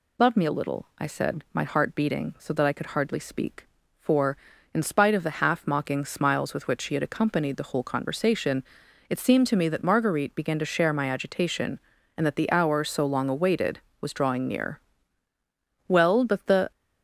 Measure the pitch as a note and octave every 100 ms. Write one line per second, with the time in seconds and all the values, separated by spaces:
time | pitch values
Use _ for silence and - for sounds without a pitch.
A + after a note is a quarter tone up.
0 | _ - B3 A3+ D#3 C#3 - B1+ - _
1 | D3+ - - D#3 - D#3 D3 D3+ - -
2 | D3 C#3 - - - D#3 C#3+ D3 - D3+
3 | C#3 - - - - - _ _ _ _
4 | - D3 C3+ C#3 - - _ D#3+ D3+ -
5 | G#3 G#3 E3 - D3 F3 - D3 D3 C#3+
6 | C#3+ - C#3+ C#3 C#3+ - - B2+ - C#3+
7 | C#3+ - A3 E3+ C#3+ C3 C#3+ C3 - -
8 | - - A3 A3+ C#3+ C3 - - - _
9 | _ F#3 - B3+ B3+ G3+ E3 D#3 F3 A3
10 | A3 D#3 C#3+ - D3+ D#3 D3+ - D#3+ D3+
11 | C3+ C3 - - F3 - - - _ _
12 | _ - D#3 - D#3+ F3 E3 D3+ D#3 -
13 | C#3+ C#3 C3+ C3+ F#3 E3+ E2+ - _ _
14 | D3 - C3+ B2+ C3 - G#1 D3+ _ _
15 | _ _ _ _ _ _ _ _ - F3+
16 | E3+ G#3+ B3 G3+ - F#3+ - _ _ _